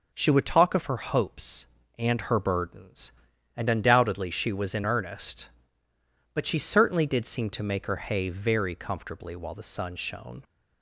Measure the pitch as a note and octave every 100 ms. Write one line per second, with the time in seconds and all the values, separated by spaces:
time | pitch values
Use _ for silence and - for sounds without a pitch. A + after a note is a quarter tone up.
0 | _ - - C#3 - E3 F3 F3 - B2+
1 | - C3+ G#2 - - - - _ _ -
2 | A#2 A#2+ - A2+ - F2+ F2 G2+ F#2+ -
3 | - _ _ _ _ - A#2 A2+ A2 B2
4 | A#2 F#2+ F#2 - A#2+ G2 G2 G#2+ G2+ A#2+
5 | F2 - - - - _ _ _ _ _
6 | _ _ _ D#3 - D3+ - G#3 A3+ F3
7 | D3+ B2+ G#2+ - A2 - G#2 G2 - F#2+
8 | - G#2 F#2 F2+ G#2+ A2+ F#2+ E2+ - F#2
9 | - E2 F2 F2 E2 G#2 - - F2+ F2
10 | - - - B2 - _ _ _